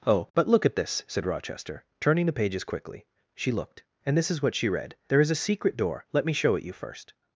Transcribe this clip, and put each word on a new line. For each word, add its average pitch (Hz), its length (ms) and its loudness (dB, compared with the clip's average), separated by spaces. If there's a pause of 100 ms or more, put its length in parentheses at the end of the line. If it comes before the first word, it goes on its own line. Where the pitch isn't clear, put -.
Oh, 101 260 2
but 165 140 2
look 220 180 4
at - 100 2
this!" - 300 -4
said 87 220 -4
Rochester, 80 560 -8 (160)
turning 165 260 2
the 165 80 0
pages 98 300 -2
quickly. - 420 -10 (300)
She - 160 -2
looked. - 320 -6 (200)
And 143 140 0
this 165 140 0
is 156 100 -4
what 135 140 0
she - 120 -2
read:" 90 280 -2 (140)
There 139 120 6
is 151 80 4
a 160 60 0
secret - 420 -2
door. 95 340 -2
Let 147 140 2
me 160 80 0
show 131 220 2
it 85 80 -4
you 90 100 -10
first." - 400 -14 (220)